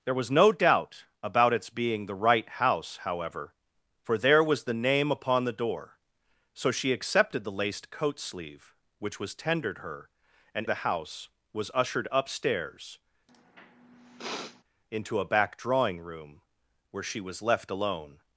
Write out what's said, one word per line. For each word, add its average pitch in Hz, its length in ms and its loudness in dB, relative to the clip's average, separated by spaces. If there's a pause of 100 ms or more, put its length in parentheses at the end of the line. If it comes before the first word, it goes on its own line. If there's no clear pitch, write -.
There 131 120 -2
was 123 160 -2
no 180 200 8
doubt 135 540 2 (160)
about 120 320 6
its 110 160 -2
being 113 380 -2
the 98 80 -6
right 113 340 4
house, 117 540 0
however, 82 500 -6 (480)
for 113 160 0
there 143 260 6
was 151 200 2
the 120 100 -4
name 139 380 2
upon 127 340 0
the 123 80 -2
door; 104 460 -6 (560)
so - 160 0
she 135 200 -2
accepted 127 520 0
the 104 80 -6
laced 101 400 -6
coat 147 280 -4
sleeve 76 540 -12 (240)
which 104 220 -6
was 101 160 -8
tendered 151 420 -4
her, 73 320 -12 (460)
and 107 120 -4
the 107 180 -4
house, 87 440 -4 (240)
was 107 200 -6
ushered 127 380 -2
upstairs, - 880 -4 (1900)
into 110 300 -4
a 95 40 -2
back 104 320 2
drawing 117 440 0
room, 80 400 -14 (500)
where 98 140 -8
she - 160 -8
was 92 220 -10
left 110 280 0
alone. 92 480 -4 (180)